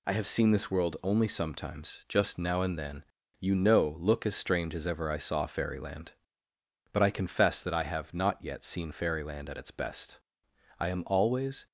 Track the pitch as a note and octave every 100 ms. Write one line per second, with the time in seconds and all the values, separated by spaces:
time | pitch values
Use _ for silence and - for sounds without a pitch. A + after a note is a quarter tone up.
0 | - G2+ G2+ - A2 G#2 - F#2+ F2 -
1 | F#2+ G#2+ A2 - D#2+ C#2+ C#2+ D2+ D#2 -
2 | _ G2+ G2+ - F2 F2+ F#2 D#2+ D2 C#2+
3 | - _ _ _ F#2+ G2 G2 A2 D#2 D#2
4 | F2+ A2+ G#2+ - - F2+ E2 D#2+ D#2+ D#2
5 | D#2+ D#2 - D#2 D#2 - D2 C#2 D2+ -
6 | - _ _ _ _ _ _ _ _ G2+
7 | G2+ - F#2+ - F#2+ - F2 E2 D#2 D#2+
8 | D#2 F2 F#2+ - D#2 C2+ - F#2 D#2+ -
9 | E2+ D#2+ D2+ D2 C#2+ C#2+ - - B1 -
10 | - - _ _ _ _ _ - F2 F2+
11 | F2 F#2+ A2 B2+ C3+ C3+ -